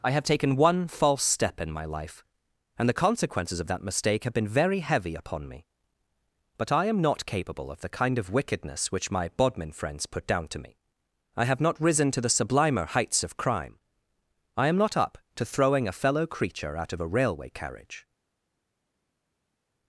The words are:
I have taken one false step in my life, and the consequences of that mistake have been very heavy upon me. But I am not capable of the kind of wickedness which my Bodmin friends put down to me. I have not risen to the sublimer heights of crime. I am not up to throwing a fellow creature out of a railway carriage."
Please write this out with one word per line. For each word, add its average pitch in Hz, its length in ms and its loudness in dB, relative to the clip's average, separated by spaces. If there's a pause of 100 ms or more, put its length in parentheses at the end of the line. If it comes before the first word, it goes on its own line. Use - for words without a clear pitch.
I 127 80 0
have 143 120 0
taken 143 320 2
one 170 320 4
false 143 360 2
step - 380 0
in 80 100 -4
my 78 140 -6
life, 78 380 -8 (540)
and 120 120 4
the - 120 0
consequences 131 580 0
of 82 80 -4
that 90 160 -4
mistake 104 400 0
have 117 100 -4
been 110 140 0
very 175 320 2
heavy 131 340 -2
upon 78 340 -8
me. 67 180 -16 (880)
But - 160 -2
I 160 140 2
am 214 160 2
not 147 240 2
capable 80 440 -6
of 73 120 -12
the - 140 -8
kind 127 220 2
of 90 120 -4
wickedness 95 600 -2
which 95 200 -4
my 90 180 0
Bodmin 90 440 0
friends 73 320 -6
put - 200 -8
down 87 220 0
to - 120 -10
me. - 180 -18 (580)
I 117 80 0
have 127 160 0
not 160 200 2
risen 151 320 4
to 127 100 -2
the 117 80 0
sublimer 123 560 2
heights - 380 0
of - 140 -10
crime. 80 400 -4 (760)
I 131 120 2
am 175 100 4
not 208 180 2
up - 220 0 (180)
to 113 100 -2
throwing 135 420 2
a 90 60 -4
fellow 143 320 0
creature 80 500 -4
out 82 160 -6
of 85 100 -6
a 82 60 -4
railway 87 420 0
carriage." - 560 -12 (1800)